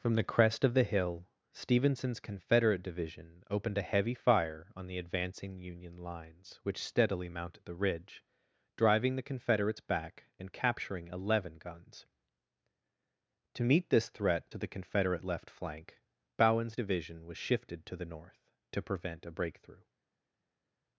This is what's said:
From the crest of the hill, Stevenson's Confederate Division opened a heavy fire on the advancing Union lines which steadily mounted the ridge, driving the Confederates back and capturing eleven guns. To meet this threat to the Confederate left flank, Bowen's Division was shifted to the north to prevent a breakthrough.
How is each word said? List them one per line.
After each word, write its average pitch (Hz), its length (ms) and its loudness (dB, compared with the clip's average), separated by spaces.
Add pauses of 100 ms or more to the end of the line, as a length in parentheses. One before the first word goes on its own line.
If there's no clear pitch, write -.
From 117 140 2
the 110 80 4
crest - 400 6
of 123 100 2
the 127 100 4
hill, 90 440 0 (240)
Stevenson's 127 680 0
Confederate 104 640 2
Division 85 680 -8
opened 101 260 0
a 98 60 0
heavy 104 320 2
fire 85 600 2
on 92 120 -10
the 92 100 -6
advancing 92 640 -6
Union 87 360 -12
lines 85 680 -12
which - 200 -2
steadily 92 460 0
mounted 85 380 -8
the 87 80 -8
ridge, 87 500 -2 (540)
driving 110 380 4
the 131 120 -8
Confederates 107 540 0
back 82 420 -2 (140)
and 95 160 -10
capturing 95 540 -4
eleven 90 500 -2
guns. - 480 -14 (1500)
To - 120 -2
meet 143 260 4
this 117 180 4
threat 87 420 0
to 101 100 -10
the 101 80 -4
Confederate 92 560 -2
left 90 260 -6
flank, 78 500 -10 (380)
Bowen's 113 380 2
Division 85 520 -2
was 85 120 -10
shifted - 480 -4
to 90 100 -10
the 87 80 -8
north 82 480 -14 (220)
to 98 80 -2
prevent 87 440 -6
a 85 60 -10
breakthrough. - 540 -8 (1120)